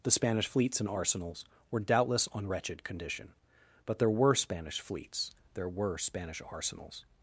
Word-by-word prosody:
The - - 0
Spanish 115 -4 +6
fleets 130 -1 +2
and 105 - -2
arsenals 85 -3 -1 0.2
were 115 - -1
doubtless 120 +2 +4
on 100 -3 -6
wretched 95 -2 -5
condition. - - -7 0.5
But 110 +1 -4
there 115 -3 +5
were 130 +5 +6
Spanish 85 -9 -1
fleets; - - -5 0.2
there 90 -1 -4
were 100 +3 -3
Spanish 80 -3 -4
arsenals. - - -5
105 Hz, 160 wpm, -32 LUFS, 90-115 Hz, 0.5 s, Spanish